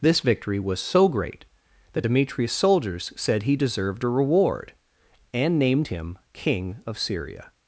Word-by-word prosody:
This 160 +2 +5
victory 105 -5 0
was 95 -1 -3
so 185 - +5
great, 105 - -5 0.5
that - - -2
Demetrius' 125 0 +1
soldiers 125 - +1
said 105 - 0
he 140 +4 +2
deserved 105 -6 -2
a 120 - +1
reward, 140 +9 +2 0.6
and 155 +7 +1
named 135 +3 +2
him 85 +1 -8 0.2
King 95 +3 -3
of 110 -1 -7
Syria. - - -5
120 Hz, 150 wpm, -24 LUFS, 100-140 Hz, 0.6 s, This